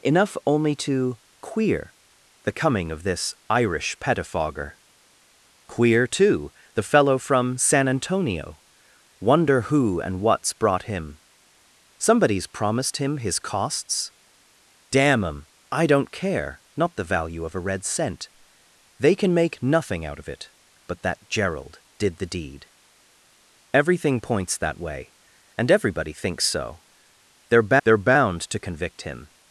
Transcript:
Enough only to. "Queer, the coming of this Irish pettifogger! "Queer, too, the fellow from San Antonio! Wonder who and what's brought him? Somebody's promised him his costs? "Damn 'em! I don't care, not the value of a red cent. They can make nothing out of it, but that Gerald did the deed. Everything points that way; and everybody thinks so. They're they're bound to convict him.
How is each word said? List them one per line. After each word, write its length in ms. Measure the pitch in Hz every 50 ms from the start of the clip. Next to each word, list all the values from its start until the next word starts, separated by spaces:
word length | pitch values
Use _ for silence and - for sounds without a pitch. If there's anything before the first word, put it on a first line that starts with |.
| -
Enough 320 | - 151 175 208 202 - - _
only 280 | 139 147 151 156 151 147
to. 420 | - - 147 135 131 127 127 123 - _ _ _ _
"Queer, 540 | - - - 220 220 190 104 76 - - _ _ _ _ _ _ _ _ _ _ _
the 80 | 110
coming 400 | - - - 160 127 98 85 80
of 120 | 80 78 90
this 320 | 98 90 - - - - _ _ _
Irish 440 | 107 120 120 101 82 73 - - - _
pettifogger! 760 | - 143 117 95 82 - - 87 80 78 73 73 71 73 - _ _ _ _ _ _ _ _ _ _ _ _ _ _ _ _ _ _
"Queer, 400 | - - - 120 120 113 117 127
too, 440 | - - - 196 208 147 80 73 73 _ - - _ _
the 100 | - 104
fellow 360 | - - 147 143 139 135 131
from 400 | - - 139 127 123 123 127 127
San 280 | - - 156 139 135
Antonio! 720 | 131 131 131 - - 185 196 185 131 90 78 69 76 80 _ _ _ _ _ _ _ _ _ _ _ _ _
Wonder 420 | 92 107 139 165 170 139 135 127 110 -
who 300 | 147 147 127 104 90 85
and 200 | - 92 95 92
what's 340 | 101 113 98 - - - -
brought 300 | _ 113 107 92 92 -
him? 380 | - 104 87 80 76 71 _ _ _ _ _ _ _ _ _ _ _ _ _ _ _ _ _
Somebody's 480 | - - 226 240 190 127 101 92 -
promised 500 | - - - 110 104 110 120 131 - -
him 200 | - 139 135 147
his 200 | 143 117 95 -
costs? 760 | - - - - 98 104 143 - - - - - - - - _ _ _ _ _ _ _ _ _ _ _ _ _ _ _ _
"Damn 340 | 127 135 135 147 135 117 98
'em! 240 | 82 73 71 71 _ _ _ _ _
I 140 | - 139 170
don't 240 | 147 143 139 131 -
care, 540 | - - 185 196 180 113 73 67 67 - _ _ _
not 200 | 143 165 175 _
the 140 | - 95 82
value 360 | 95 85 80 82 82 82 82
of 80 | 80 82
a 120 | 92 87
red 200 | 98 95 98 -
cent. 460 | - - - 165 117 78 - - - _ _ - _ _ _ _ _ _ _ _ _ _
They 160 | _ 120 151 196
can 220 | - 208 185 175
make 280 | 170 170 165 - - 120
nothing 400 | 127 151 165 123 - 98 85 80
out 140 | 76 71
of 100 | - 73
it, 240 | - 67 _ - - _ _ _ _ _ _ _
but 160 | - 87 _ -
that 260 | 92 85 _ _ _
Gerald 520 | - 113 101 92 80 69 67 - - - _ _ _ _
did 180 | 104 98 82
the 80 | - 98
deed. 420 | 82 - 90 78 67 69 69 - _ _ _ _ _ _ _ _ _ _ _ _ _ _ _ _ _ _ _ _ _
Everything 480 | - 139 147 170 180 175 - 151 131 117
points 380 | - - 120 101 92 - -
that 220 | - 85 80 - -
way; 340 | 85 80 73 65 - _ _ _ _ _ _ _ _ _ _ -
and 100 | 117 127
everybody 440 | 180 214 - 110 82 85 76 78 76
thinks 320 | - - 98 85 - -
so. 360 | - - 80 65 57 65 - _ _ _ _ _ _ _ _ _ _ _ _ _ _
They're 280 | 117 117 110 98 131 139 _
they're 300 | 110 113 107 92 127
bound 300 | 131 147 135 101 87 85 - -
to 80 | - 107
convict 420 | - 95 87 76 87 82 _ -
him. 300 | - 82 65 58 69 - _ _ _ _